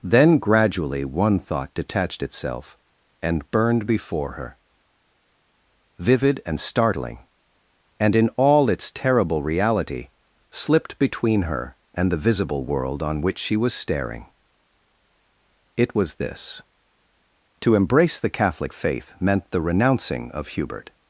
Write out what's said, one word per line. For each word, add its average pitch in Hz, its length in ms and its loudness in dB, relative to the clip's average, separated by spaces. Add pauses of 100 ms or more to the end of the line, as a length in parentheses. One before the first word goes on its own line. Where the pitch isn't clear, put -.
Then 143 360 6
gradually 90 640 0
one 90 340 2
thought 67 340 -6
detached 85 500 -4
itself, 65 540 -8 (440)
and 82 300 -2
burned 113 340 2
before 87 480 -4
her, 65 240 -12 (1400)
vivid 127 480 2
and 78 140 -4
startling; 80 580 -2 (800)
and 107 160 2
in 113 220 4
all 139 340 4
its - 220 -2
terrible 95 500 0
reality 78 680 -2 (440)
slipped - 480 -2
between 110 420 0
her 69 340 -6 (180)
and 90 180 0
the 80 100 -2
visible 85 420 0
world 67 380 -4
on 76 200 -4
which 95 180 -2
she - 160 -4
was 120 180 -2
staring. 58 520 -6 (1500)
It - 200 0
was 98 180 0
this: - 480 -8 (1000)
to 113 120 4
embrace 123 460 4
the 104 100 -2
Catholic 87 420 -2
Faith - 480 -6
meant 98 320 0
the 87 120 -2
renouncing 85 680 0
of 73 180 -8
Hubert. 58 420 -8 (200)